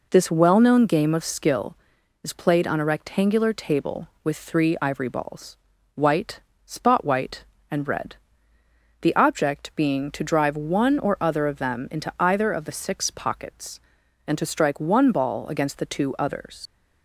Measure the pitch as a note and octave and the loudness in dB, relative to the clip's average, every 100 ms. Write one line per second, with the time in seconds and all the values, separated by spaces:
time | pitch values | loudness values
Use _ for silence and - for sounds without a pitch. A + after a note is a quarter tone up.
0 | _ F#3 - D#3+ E3+ G3 A#3+ B3 A3+ D#3+ | _ 4 4 4 6 8 6 6 4 2
1 | D3+ D#3+ - - D#3+ A#2+ - - _ _ | 2 0 -4 -2 0 0 -4 -12 _ _
2 | _ _ E3 - - E3+ F3 D#3 D3+ D#3 | _ _ -14 -2 2 2 2 -2 -2 -2
3 | - - G3 A3 A3 G#3+ - C#3+ - - | -4 -2 0 2 0 -4 -2 -2 -2 -8
4 | E3 _ D#3 D3+ - E3 D#3+ E3+ C#3 C#3 | -12 _ -6 -6 -4 0 0 0 -4 -4
5 | B2+ - - - - - _ _ _ - | -6 -6 -10 -14 -18 -20 _ _ _ 0
6 | C#3+ D#3+ - - _ _ _ - A#3+ B3 | 2 2 -4 -16 _ _ _ -2 2 2
7 | C#3+ C3 - - - _ _ D3+ C#3+ G#2+ | 2 -2 -2 -12 -20 _ _ -6 -4 -4
8 | - - _ _ _ _ _ _ _ _ | -6 -18 _ _ _ _ _ _ _ _
9 | E3 - C#4 - D3 C#3+ - - D3 C#3 | 0 4 2 2 -2 -2 -10 -2 0 0
10 | C#3+ - D#3 D#3 D3 D3+ D3+ F#3+ B3+ C#4+ | -4 -6 0 2 2 -2 -2 0 2 2
11 | G3+ G3 E3 D#3 D3 C#3+ C3 A#2 C#3 D#3 | 0 0 0 0 -2 -2 -4 -4 -6 -8
12 | D#3+ - F3+ G3 G#3+ D#3+ D#3 - - F#3+ | -8 0 0 2 0 -2 -8 -10 -8 -6
13 | - - - - - _ - - _ _ | -6 -6 -8 -8 -12 _ -18 -18 _ _
14 | _ _ - D3+ D#3+ - D3+ C#3+ D#3 A3 | _ _ -6 -4 -4 0 0 0 0 4
15 | C4+ D#3 B2+ A2+ - D3 C#3+ - D#3 - | 4 2 -2 -4 -6 -4 -4 -4 -8 -4
16 | C#3 - C#3+ - - - - _ _ _ | -4 -2 -4 -6 -12 -20 -20 _ _ _